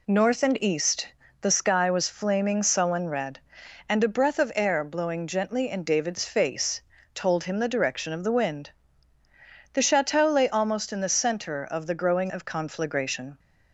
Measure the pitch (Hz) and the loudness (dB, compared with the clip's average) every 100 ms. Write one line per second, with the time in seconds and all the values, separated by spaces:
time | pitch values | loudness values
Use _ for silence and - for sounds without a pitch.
0 | - 202 220 240 269 262 202 156 - - | 2 4 4 4 2 2 0 0 -2 -2
1 | - _ - _ 202 208 - 185 180 180 | -8 _ -20 _ 0 2 2 4 4 2
2 | 170 - 208 196 202 208 202 - 175 175 | -2 -4 0 2 2 0 0 0 0 0
3 | 175 143 135 135 _ - - - - 214 | -2 -4 -6 -10 _ -20 -20 -20 -2 0
4 | 226 226 277 302 254 214 202 160 151 170 | 2 2 2 2 0 2 2 0 -2 -4
5 | 170 170 165 185 190 247 262 190 165 156 | -2 -4 -4 -4 -2 -2 -2 -4 0 0
6 | 156 180 - 226 151 - - - _ - | 0 -6 -2 0 0 0 -6 -6 _ -20
7 | _ - 190 175 180 196 240 240 143 - | _ -4 0 0 0 -4 -2 0 0 -2
8 | 160 160 190 240 202 147 147 _ _ _ | -8 -4 -2 0 0 -4 -12 _ _ _
9 | _ _ _ _ - - _ - 254 285 | _ _ _ _ -20 -20 _ -2 4 4
10 | 277 302 311 285 254 214 220 214 - 202 | 4 2 4 4 2 2 0 -2 -4 -4
11 | 190 - 240 220 - 143 139 160 160 165 | -2 0 0 -2 -6 -6 -4 -6 -4 0
12 | 180 180 190 180 - 160 156 - 156 143 | 2 2 0 -6 -6 -6 -6 -4 -2 -2
13 | 135 - 127 143 _ _ _ | -4 -6 -10 -16 _ _ _